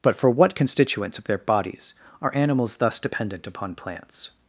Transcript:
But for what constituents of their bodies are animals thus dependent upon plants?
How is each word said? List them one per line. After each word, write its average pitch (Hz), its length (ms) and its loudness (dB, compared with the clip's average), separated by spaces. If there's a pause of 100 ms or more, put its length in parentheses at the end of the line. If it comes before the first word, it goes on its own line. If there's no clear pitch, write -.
But 120 140 4
for 131 140 4
what 151 260 4
constituents 127 640 0
of - 60 -12
their 101 140 0
bodies - 560 -2 (280)
are 135 120 -2
animals 139 440 0
thus 117 200 0
dependent 95 480 -6
upon 95 280 -10
plants? - 560 -12 (180)